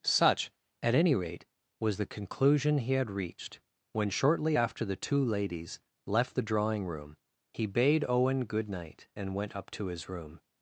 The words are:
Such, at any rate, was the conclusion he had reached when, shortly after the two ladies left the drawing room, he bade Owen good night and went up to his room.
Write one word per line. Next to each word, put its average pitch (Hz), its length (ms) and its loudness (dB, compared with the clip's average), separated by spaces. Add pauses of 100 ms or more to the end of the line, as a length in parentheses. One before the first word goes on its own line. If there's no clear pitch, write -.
Such, - 480 2 (300)
at 120 140 2
any 156 200 4
rate, 87 300 -4 (340)
was 107 180 0
the 104 80 0
conclusion 143 760 0
he 123 140 -2
had 131 180 -2
reached - 480 -6 (320)
when, 104 180 0
shortly 156 480 2
after 117 300 0
the 98 100 -2
two 143 280 0
ladies 98 560 -2 (260)
left 113 300 0
the 123 60 2
drawing 107 440 0
room, 76 320 -8 (340)
he 113 140 -2
bade 131 420 2
Owen 127 380 2
good 107 220 -2
night 87 480 -10
and 95 200 -4
went 101 200 -4
up 98 160 -8
to 104 140 -6
his 87 220 -6
room. 82 320 -10 (220)